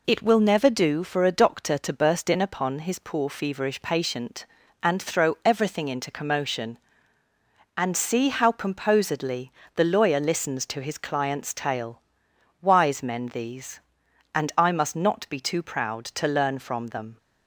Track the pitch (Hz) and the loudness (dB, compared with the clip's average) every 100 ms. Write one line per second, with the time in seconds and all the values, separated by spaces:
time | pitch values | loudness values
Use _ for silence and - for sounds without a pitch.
0 | - 226 220 226 208 208 277 220 160 151 | 0 0 4 6 6 6 4 4 2 2
1 | 180 185 185 180 233 - - 143 - 151 | -2 2 2 4 4 4 -4 -2 -2 2
2 | 151 170 - 175 196 - 131 139 165 180 | 2 2 0 0 -2 -2 -4 -4 -8 -10
3 | - 160 139 - 147 135 135 - - 165 | -6 -4 -4 -4 -6 -4 -6 -6 -2 -2
4 | 170 120 123 - - _ _ _ 175 185 | -2 -6 -8 -12 -20 _ _ _ -2 0
5 | - - 160 - 226 226 208 - 147 127 | -2 2 2 2 0 2 -2 -2 -6 -6
6 | - - 147 147 139 - 113 117 _ _ | -8 -8 -2 -2 -2 -6 -8 -12 _ _
7 | _ _ _ _ _ _ _ - 185 170 | _ _ _ _ _ _ _ -4 -2 -2
8 | - 233 269 - 233 - 196 190 - 214 | 0 2 2 4 2 2 -6 -2 2 2
9 | 196 147 135 127 127 _ - - 170 196 | 2 -4 -4 -6 -8 _ -8 0 2 4
10 | 214 143 147 151 - 131 - 147 135 - | 4 4 0 -2 -2 -6 -6 -8 -8 -10
11 | - 147 139 143 - - 147 127 117 117 | -6 -2 -2 -4 -6 -6 -4 -4 -6 -12
12 | _ _ _ _ _ _ 180 185 156 135 | _ _ _ _ _ _ 4 6 6 0
13 | 123 120 123 123 117 127 - - _ _ | -4 -6 -6 -8 -8 -10 -16 -18 _ _
14 | _ _ _ 156 151 - 175 170 147 160 | _ _ _ -2 0 2 4 2 -2 2
15 | 196 - - 139 - 175 - 147 113 113 | 0 0 -8 -8 -4 -6 -4 -6 -4 -6
16 | 120 - 151 143 139 135 - 120 117 113 | -10 -4 -2 2 0 -2 -6 -6 -6 -10
17 | 110 113 _ _ | -12 -18 _ _